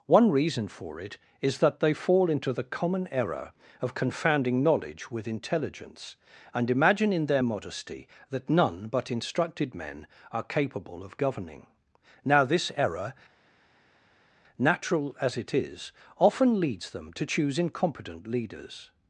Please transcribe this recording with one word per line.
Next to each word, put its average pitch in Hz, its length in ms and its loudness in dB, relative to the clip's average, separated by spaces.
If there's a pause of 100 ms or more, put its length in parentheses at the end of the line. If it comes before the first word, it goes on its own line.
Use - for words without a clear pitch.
One 208 240 8
reason 135 360 0
for 82 320 -12
it 98 180 -12 (240)
is 135 180 0
that 151 200 4
they 156 140 4
fall 185 360 4
into 139 240 0
the 127 100 -4
common 185 440 -2
error 92 460 -4 (280)
of 127 120 -2
confounding 131 680 0
knowledge 98 480 0
with 113 160 -6
intelligence, - 880 -6 (380)
and 123 180 0
imagine 196 420 4
in 160 140 0
their 139 160 2
modesty 92 680 -6 (220)
that 131 200 -6
none 113 380 2
but 123 240 -4
instructed 139 640 -4
men 76 320 -10 (240)
are 113 120 -6
capable 98 600 -4
of 98 140 -16
governing. 95 500 -6 (560)
Now 143 220 6
this 165 320 0
error, 104 360 0 (1500)
natural 143 600 0
as 127 180 -2
it 113 160 -6
is, 78 380 -4 (260)
often 220 420 4
leads 131 320 -2
them 78 220 -12
to - 120 -4
choose 143 360 0
incompetent 107 680 -4
leaders. - 640 -8 (180)